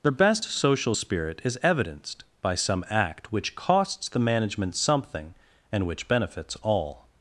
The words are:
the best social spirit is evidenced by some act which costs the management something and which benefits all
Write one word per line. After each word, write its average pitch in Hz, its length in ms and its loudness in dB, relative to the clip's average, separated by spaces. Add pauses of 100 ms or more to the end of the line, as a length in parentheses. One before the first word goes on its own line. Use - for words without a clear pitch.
the 147 80 4
best 208 340 4
social 135 520 2
spirit 80 500 -2
is 123 200 -2
evidenced 117 600 0 (200)
by 92 120 0
some 90 320 0
act 104 460 -2
which 101 220 -2
costs - 540 0
the - 100 -4
management 110 560 0
something 85 580 -2 (400)
and 98 140 2
which 82 200 -6
benefits 113 500 -2
all 87 500 -2 (140)